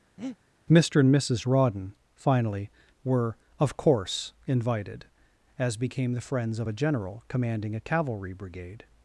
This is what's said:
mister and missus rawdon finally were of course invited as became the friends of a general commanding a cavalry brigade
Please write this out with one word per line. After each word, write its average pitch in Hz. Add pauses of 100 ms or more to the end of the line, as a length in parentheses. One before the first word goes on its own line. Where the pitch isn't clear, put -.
(720)
mister 160
and 135
missus 131
rawdon 113 (200)
finally 110 (340)
were 120 (220)
of 139
course - (140)
invited 113 (500)
as 123
became 123
the 120
friends 113
of 113
a 110
general 110
commanding 110
a 110
cavalry 113
brigade 90 (220)